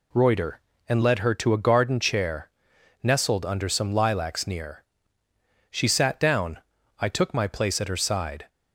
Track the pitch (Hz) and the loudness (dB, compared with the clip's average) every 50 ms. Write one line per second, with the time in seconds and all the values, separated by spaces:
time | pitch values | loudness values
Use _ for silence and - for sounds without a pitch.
0 | _ _ _ 120 127 127 113 92 85 78 - - _ _ _ _ _ - 120 117 | _ _ _ 4 4 4 4 2 -2 -6 -8 -14 _ _ _ _ _ -2 0 2
1 | 113 120 123 110 98 120 110 - - 120 110 107 101 120 117 120 127 123 131 120 | 4 2 2 2 0 -2 -2 0 2 2 2 2 4 4 4 4 4 2 -2 -2
2 | - - - 104 92 82 78 76 - _ _ _ _ _ _ _ _ _ _ _ | -2 -2 -2 -2 -2 -2 -4 -8 -12 _ _ _ _ _ _ _ _ _ _ _
3 | - 117 135 139 - - 113 95 - 85 98 98 98 92 - - 107 101 101 107 | 0 0 2 2 2 0 0 -2 -2 -4 -4 -2 -2 -2 -2 -2 -2 0 2 2
4 | 107 113 107 92 80 80 - - - 104 92 85 80 73 73 - _ _ _ _ | 2 2 0 -2 -4 -6 -6 -8 -6 -6 -6 -6 -8 -12 -14 -18 _ _ _ _
5 | _ _ _ _ _ _ _ _ _ _ _ _ _ _ - - - 117 - - | _ _ _ _ _ _ _ _ _ _ _ _ _ _ -4 -2 0 0 2 2
6 | 139 131 - _ 151 156 147 110 90 82 80 - _ _ _ _ _ _ _ _ | 2 0 0 _ 2 2 2 2 0 -4 -6 -12 _ _ _ _ _ _ _ _
7 | - 104 - - - - - 120 104 98 - - 113 101 - - 104 - 92 87 | -4 -4 0 -2 -2 -2 0 -2 -2 -2 -2 -2 -2 -2 0 -2 -4 -4 -4 -4
8 | - - 107 95 85 78 73 76 - _ _ _ _ _ | -2 -2 -2 -4 -4 -6 -10 -14 -16 _ _ _ _ _